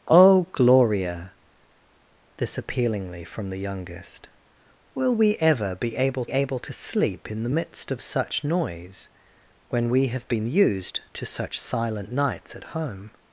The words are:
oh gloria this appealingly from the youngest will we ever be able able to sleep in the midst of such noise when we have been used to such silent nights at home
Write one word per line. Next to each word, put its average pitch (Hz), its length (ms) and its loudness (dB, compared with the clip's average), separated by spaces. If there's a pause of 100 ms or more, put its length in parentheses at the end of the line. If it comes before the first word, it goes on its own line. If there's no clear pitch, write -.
oh 185 440 8
gloria 104 800 4 (1040)
this - 200 -2
appealingly 101 680 -4
from 98 280 -6
the 95 80 -6
youngest 92 720 -8 (680)
will 262 200 0
we 214 220 2
ever 113 380 0
be 117 200 -4
able 131 360 -2
able 135 300 -2
to - 140 -10
sleep 117 580 -2
in 110 140 -4
the 127 100 0
midst - 380 -4
of 127 100 -4
such - 420 -4
noise 101 680 -4 (600)
when 120 200 0
we 131 180 2
have 120 200 -6
been 110 200 0
used 123 540 0 (120)
to - 120 -8
such - 340 -6
silent 113 520 -4
nights 127 440 -4
at - 80 -14
home 107 480 -8 (200)